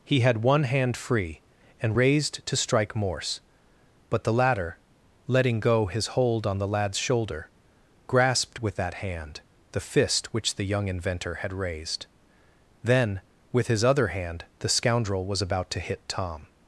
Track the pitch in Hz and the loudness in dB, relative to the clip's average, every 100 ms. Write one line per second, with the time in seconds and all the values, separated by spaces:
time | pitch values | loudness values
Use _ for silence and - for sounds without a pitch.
0 | - 143 123 113 120 143 131 135 127 117 | 2 4 4 4 4 4 2 0 0 -2
1 | - 120 87 78 _ _ _ _ 113 110 | -2 -2 -2 -10 _ _ _ _ 0 4
2 | 131 147 139 - - 131 - 117 104 110 | 4 4 0 -6 -6 -4 0 0 0 -2
3 | 98 73 - - _ _ _ _ _ _ | -4 -4 -8 -10 _ _ _ _ _ _
4 | _ 113 - 117 127 110 82 - _ _ | _ -2 2 2 2 2 -4 -8 _ _
5 | _ _ - 127 127 113 120 113 101 113 | _ _ 0 2 4 2 4 4 2 -2
6 | - - 127 113 107 98 98 104 104 98 | -2 2 2 2 0 -2 0 0 0 -2
7 | - 120 107 80 - _ _ _ _ _ | 0 0 0 -8 -12 _ _ _ _ _
8 | - 127 131 120 - - 110 - 87 - | 0 4 4 2 -4 -4 -4 -2 -4 -4
9 | 101 85 76 73 _ _ _ 95 - 151 | -8 -8 -10 -16 _ _ _ -8 0 2
10 | 107 - - 113 - - 98 101 101 92 | 2 0 -2 -4 -4 -4 -2 -2 -2 -2
11 | 90 90 87 82 101 95 92 78 80 - | -4 -4 -6 -6 -6 -6 -6 -6 -8 -10
12 | - _ _ _ _ _ _ _ 113 127 | -10 _ _ _ _ _ _ _ 2 2
13 | 113 95 _ _ _ 123 117 110 120 139 | 2 -4 _ _ _ -2 2 2 4 4
14 | 107 90 87 85 - _ 110 - 123 120 | 2 -2 -6 -10 -14 _ -2 0 2 2
15 | 104 95 92 98 95 95 90 101 - - | 0 -2 -2 -2 0 -2 -2 -6 -6 -8
16 | - - 90 78 - _ | -6 -6 -6 -8 -16 _